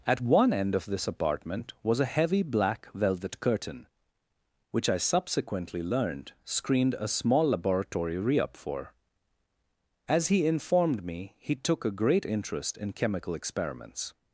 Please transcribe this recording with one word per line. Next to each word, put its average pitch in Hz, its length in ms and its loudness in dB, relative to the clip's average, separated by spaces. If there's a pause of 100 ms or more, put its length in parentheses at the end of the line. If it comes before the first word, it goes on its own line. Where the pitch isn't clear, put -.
At 123 140 2
one 175 300 6
end 98 220 2
of 98 120 0
this 98 220 -2
apartment 85 760 -2
was 117 180 2
a 135 60 2
heavy 165 360 2
black 110 520 0
velvet 95 460 0
curtain, 98 460 -2 (840)
which 113 180 0
I 101 80 4
subsequently 95 880 -2
learned 87 500 -2 (120)
screened 131 500 2
a 107 140 -4
small 139 420 2
laboratory; 92 680 0
re 120 220 2
up 67 160 -4
for, - 380 -8 (1160)
as 156 160 2
he 190 180 4
informed 160 600 0
me, 87 340 -8
he - 160 -4
took 160 300 -2
a 107 80 0
great 117 340 2
interest 98 500 -4
in 104 160 -6
chemical 98 400 -2
experiments. 71 800 -6 (220)